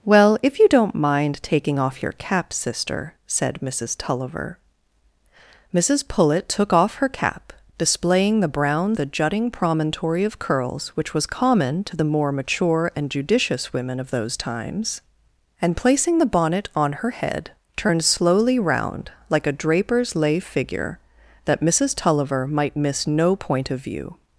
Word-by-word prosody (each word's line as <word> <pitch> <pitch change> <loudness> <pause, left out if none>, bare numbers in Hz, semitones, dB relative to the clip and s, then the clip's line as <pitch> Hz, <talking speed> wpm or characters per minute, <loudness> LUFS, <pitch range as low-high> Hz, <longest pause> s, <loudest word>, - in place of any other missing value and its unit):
"Well, 210 +1 +7
if 270 +6 +1
you 430 -1 +9
don't 235 - +4
mind 145 0 0
taking 150 -2 0
off 135 0 -2
your - - -4
cap, - - -3
sister," - - -4
said - - -1
Missus 130 -3 -4
Tulliver. 130 -2 -6 1.2
Missus 280 +12 +3
Pullet 175 - +2
took 205 -1 0
off 175 +4 +4
her 270 -1 0
cap, - - -4 0.3
displaying 185 +6 +3
the 180 - +2
brown 150 +8 0
a 145 - -1
jutting 165 - -1
promontory 165 -2 -1
of 215 - -4
curls 130 -1 -3
which 155 +1 -4
was 155 -1 +1
common 200 - +1
to 180 - -10
the 160 - 0
more 150 -1 0
mature 165 +5 0
and 145 -2 -4
judicious 140 - 0
women 125 +1 -4
of 130 +1 -10
those 120 -1 -3
times, 120 - -5 0.6
and 170 -1 0
placing 280 +7 +3
the 325 - +5
bonnet 180 -2 0
on 145 -1 +1
her 230 +11 -4
head, - - -6 0.2
turned 165 -1 +1
slowly 205 +11 +4
round, 235 - -2 0.2
like 155 -1 0
a 145 - +2
draper's 190 - 0
lay 155 +1 +2
figure, 140 -8 -5 0.4
that - - 0
Missus 275 - +3
Tulliver 140 - 0
might 150 0 -1
miss 145 -1 -1
no 165 +5 +2
point 135 -7 -3
of 130 -1 -5
view. - - -10
160 Hz, 155 wpm, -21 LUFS, 145-205 Hz, 1.2 s, you